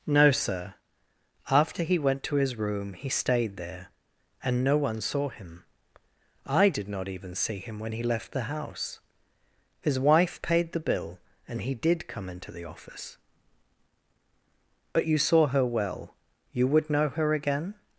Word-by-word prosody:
"No, 145 Hz, 0 st, +8 dB
sir. 100 Hz, -9 st, -2 dB, 0.8 s
After 150 Hz, +5 st, +3 dB
he 175 Hz, +1 st, +2 dB
went 135 Hz, -2 st, 0 dB
to -, -, -2 dB
his 135 Hz, -3 st, +1 dB
room 105 Hz, -2 st, -3 dB
he 135 Hz, +9 st, -8 dB
stayed 120 Hz, -6 st, +1 dB
there, 90 Hz, 0 st, -10 dB, 0.5 s
and 125 Hz, -1 st, +1 dB
no 140 Hz, +2 st, +4 dB
one 135 Hz, -7 st, -1 dB
saw 140 Hz, +7 st, -1 dB
him. 90 Hz, -7 st, -15 dB, 0.8 s
I 190 Hz, +9 st, +5 dB
did 105 Hz, -, -4 dB
not 95 Hz, -2 st, -5 dB
even 95 Hz, -1 st, -8 dB
see 100 Hz, +1 st, -1 dB
him 110 Hz, +2 st, -9 dB
when 110 Hz, +1 st, -6 dB
he 110 Hz, +1 st, -4 dB
left 120 Hz, -2 st, -2 dB
the 130 Hz, -, -2 dB
house. 150 Hz, +5 st, -5 dB, 0.8 s
His 140 Hz, -3 st, +1 dB
wife 155 Hz, +6 st, +4 dB
paid 170 Hz, 0 st, +1 dB
the 170 Hz, -, -2 dB
bill 90 Hz, -, -3 dB, 0.3 s
and 115 Hz, -1 st, -5 dB
he 135 Hz, +2 st, -3 dB
did 165 Hz, +7 st, 0 dB
come 95 Hz, -2 st, -8 dB
into 90 Hz, 0 st, -11 dB
the 85 Hz, 0 st, -10 dB
office." 80 Hz, -, -12 dB, 1.7 s
"But 165 Hz, -, +2 dB
you 155 Hz, -1 st, +3 dB
saw 155 Hz, +1 st, +5 dB
her 135 Hz, -1 st, +2 dB
well; 110 Hz, -6 st, -4 dB, 0.4 s
you 125 Hz, 0 st, +2 dB
would 155 Hz, +3 st, +3 dB
know 150 Hz, 0 st, +2 dB
her 155 Hz, +1 st, +1 dB
again?" 150 Hz, +6 st, -2 dB
130 Hz, 165 wpm, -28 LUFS, 100-150 Hz, 1.7 s, No